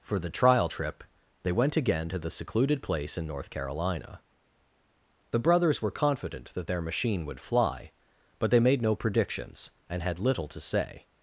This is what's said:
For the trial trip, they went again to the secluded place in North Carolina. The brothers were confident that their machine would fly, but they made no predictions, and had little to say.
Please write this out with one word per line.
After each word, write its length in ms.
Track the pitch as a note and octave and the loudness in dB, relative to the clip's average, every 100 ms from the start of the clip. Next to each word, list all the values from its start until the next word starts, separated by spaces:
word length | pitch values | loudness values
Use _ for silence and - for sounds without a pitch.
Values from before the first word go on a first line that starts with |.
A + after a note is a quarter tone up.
For 180 | - G2 | -2 -2
the 100 | E2 | -2
trial 380 | - B2+ B2+ | 4 6 6
trip, 380 | E2+ - D2+ - - _ _ _ | 2 0 -6 -6 -20 _ _ _
they 100 | F#2 | -2
went 240 | F2+ C#3 D#3+ | 2 2 2
again 320 | A#2+ D#2+ E2 | 2 0 -2
to 100 | F2+ | -4
the 120 | D#2+ | -4
secluded 500 | - - A2 C3+ C#3+ | -6 -2 0 2 0
place 360 | - D#2+ D2+ - | 0 -2 -2 -4
in 100 | D#2+ | -4
North 240 | C#2+ C#2 | -6 -8
Carolina. 720 | - C#2 D2 F2+ E2+ - - _ _ _ _ _ _ _ _ _ _ _ | -6 -6 -2 -2 -2 -6 -18 _ _ _ _ _ _ _ _ _ _ _
The 80 | A#2+ | 0
brothers 440 | C3+ F3 E3+ C3 | 4 4 4 2
were 80 | G#2+ | -2
confident 640 | - D3 C#3 E2 C2+ - | 2 0 0 -4 -8 -8
that 120 | - E2+ | -8 -2
their 140 | F2+ | -2
machine 440 | D#2+ - A#2+ F#2+ | -2 -2 0 0
would 160 | D2 C#2 | -4 -8
fly, 500 | - A#2+ F#2+ B1+ - _ _ _ _ _ | 0 2 2 -2 -14 _ _ _ _ _
but 120 | G#2+ | 4
they 80 | A#2+ | 6
made 220 | A#2+ C3+ | 6 4
no 140 | A2+ | 2
predictions, 760 | G#2+ A2+ G#2+ G2+ - B1 - - _ _ | 2 2 2 0 -4 -8 -10 -12 _ _
and 120 | F2 | -4
had 180 | F2 E2+ | -2 0
little 280 | A2+ C3 D2+ | 0 -2 -4
to 140 | D#2+ | -8
say. 480 | - G#2 D2 - _ _ | -2 -2 -2 -10 _ _